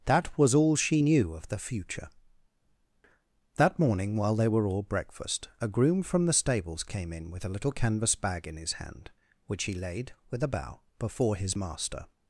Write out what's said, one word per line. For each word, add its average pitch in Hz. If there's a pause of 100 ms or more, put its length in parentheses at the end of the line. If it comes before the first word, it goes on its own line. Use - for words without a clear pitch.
That 156
was 135
all 156
she 151
knew 139
of 82
the 104
future! - (1500)
That 156
morning 107
while 107
they 113
were 110
all 98
breakfast - (120)
a 117
groom 147
from 175
the 165
stables 87
came 85
in 82
with 90
a -
little 101
canvas 110
bag 90
in 80
his 80
hand, - (360)
which -
he 101
laid, 92 (180)
with 123
a 156
bow, 110 (180)
before 110
his 95
master. 90 (240)